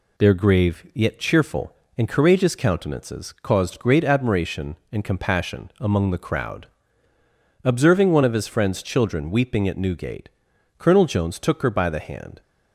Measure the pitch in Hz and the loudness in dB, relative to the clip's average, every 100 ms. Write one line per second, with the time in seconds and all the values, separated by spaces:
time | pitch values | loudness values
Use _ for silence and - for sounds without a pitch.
0 | _ _ 104 92 101 92 90 82 - - | _ _ 4 6 4 4 4 0 -12 -2
1 | 110 - - 160 - - - _ _ - | -2 -2 2 2 2 -4 -8 _ _ -6
2 | 113 - 156 185 180 - 110 87 76 65 | -2 2 4 4 2 0 -2 -2 -4 -10
3 | - - - - - 104 90 - 120 147 | -10 -14 -14 -16 -2 0 0 -4 2 2
4 | 143 143 123 95 82 - 73 78 _ 107 | 2 0 0 -2 -2 -6 -10 -12 _ -8
5 | 101 92 - 90 87 - 98 _ 104 101 | -4 -4 -2 -2 -4 -12 -16 _ -2 0
6 | 98 87 - 76 57 50 - _ _ _ | 0 -2 -4 -6 -6 -12 -18 _ _ _
7 | _ _ _ _ _ _ 131 123 156 180 | _ _ _ _ _ _ -4 2 4 4
8 | 196 156 131 113 - 120 98 92 - 139 | 4 4 2 0 -4 -2 -2 -2 -4 -2
9 | 104 80 73 107 123 107 98 - 95 85 | -2 -4 -4 -4 -2 -2 -2 -2 -4 -4
10 | 65 53 - _ _ _ _ _ 170 196 | -8 -12 -18 _ _ _ _ _ 2 4
11 | 170 95 82 - - 156 131 104 87 76 | 4 0 -4 -4 -4 -2 -2 0 -2 -4
12 | - 67 50 - _ _ _ | -10 -14 -16 -20 _ _ _